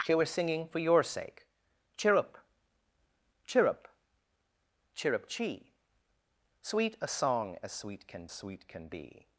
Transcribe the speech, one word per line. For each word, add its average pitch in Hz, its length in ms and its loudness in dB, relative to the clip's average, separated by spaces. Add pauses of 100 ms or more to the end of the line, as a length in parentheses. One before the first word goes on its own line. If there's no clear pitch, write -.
Here 160 120 4
we're 160 80 4
singing 160 420 -2
for 165 120 -6
your 165 240 6
sake. - 420 -8 (520)
Chirrup! 202 400 2 (1080)
chirrup! 170 420 2 (1040)
chirrup! 127 320 -2
chee! - 460 -8 (880)
Sweet 220 380 -2
a - 80 -4
song 113 540 -2
as 101 100 -10
sweet 101 340 -12
can 85 240 -14
sweet - 360 -12
can 82 200 -14
be. 78 400 -14 (100)